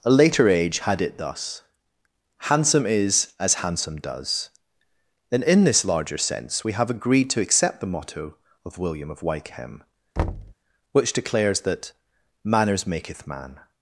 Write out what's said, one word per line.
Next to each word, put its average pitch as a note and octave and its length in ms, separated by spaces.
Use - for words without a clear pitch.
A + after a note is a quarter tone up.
A A#2 60
later C#3 400
age F2 300
had G2 200
it - 200
thus: - 420
"Handsome D3 380
is G2+ 520
as F#2+ 220
handsome E2+ 380
does," C2+ 520
and B2 140
in F#3 220
this A#2+ 180
larger D#2+ 340
sense - 480
we A2 100
have A2+ 180
agreed C3 400
to A#2+ 80
accept - 400
the F#2+ 120
motto D#2 460
of - 140
William D#2+ 320
of E2+ 140
Wykeham, D2+ 580
which B2 200
declares G#2 480
that - 320
"Manners G#2+ 420
maketh - 400
Man." C2+ 340